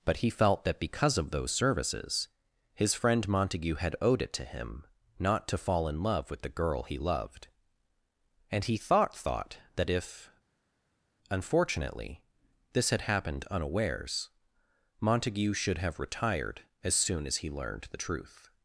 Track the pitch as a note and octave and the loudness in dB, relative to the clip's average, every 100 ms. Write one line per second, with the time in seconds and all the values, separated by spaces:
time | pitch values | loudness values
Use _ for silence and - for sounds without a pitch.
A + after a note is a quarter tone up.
0 | - E2 A#2 - G#2 G2 F2+ - D#2+ - | 0 2 0 4 4 6 0 0 -4 0
1 | D3 G#2+ C#2+ D2 B1+ - B2+ A2 - - | 2 2 0 -2 -2 2 2 2 -2 -4
2 | - - - _ _ _ _ - G#2 - | -4 -4 -4 _ _ _ _ 0 2 4
3 | A#2+ A#2 G2+ G2 G2 F2 E2 D2 E2+ - | 4 4 4 2 2 0 -2 0 -2 2
4 | A2+ B2+ - - - A#1+ A#1 A#1 - _ | 2 4 0 -6 -8 -8 -8 -10 -14 _
5 | _ - F#2 G#2+ - F#2+ - F2 D#2+ D2+ | _ -2 0 0 0 -2 0 2 2 0
6 | G#2 F#2 - D2 C#2+ - E2 C2+ - C2+ | 0 0 -2 -8 -8 -2 0 0 -4 -4
7 | D#2+ D2 G#1 - - _ _ _ _ _ | 0 -2 -4 -12 -20 _ _ _ _ _
8 | _ _ _ _ _ G#2 G2+ A2 - F#3+ | _ _ _ _ _ -2 0 -2 4 4
9 | G#3 - - B1 - - - - F2+ F2+ | 4 0 -4 -2 -6 -14 -8 -2 0 0
10 | - - - _ _ _ _ _ _ _ | -2 -16 -20 _ _ _ _ _ _ _
11 | _ _ _ F#2+ - D#3+ F3 - C#2 A1+ | _ _ _ -4 2 2 2 -2 -4 -6
12 | G#1+ D#2 _ _ _ _ _ B2+ - A2 | -12 -14 _ _ _ _ _ 0 2 0
13 | - G2+ E2 C#2 - F#2+ D2 F2 G2+ A#1 | 0 0 0 -6 -4 -2 0 0 0 -2
14 | - - - _ _ _ _ _ _ _ | -6 -8 -8 _ _ _ _ _ _ _
15 | G#2+ A#2 A#2+ G#2 G#2 G2+ - E2+ F#2 - | 2 2 0 0 0 2 0 0 -2 -4
16 | C2+ - A#2 E2+ G#1+ - - _ F#2 - | -8 -2 -2 -2 -4 -8 -18 _ 0 2
17 | - E2+ C#2+ - D#2 C#2+ A#1+ G1+ - - | 2 0 -2 -4 -4 -4 -6 -6 -10 -10
18 | - D2+ G1+ - - _ | -4 -4 -6 -20 -20 _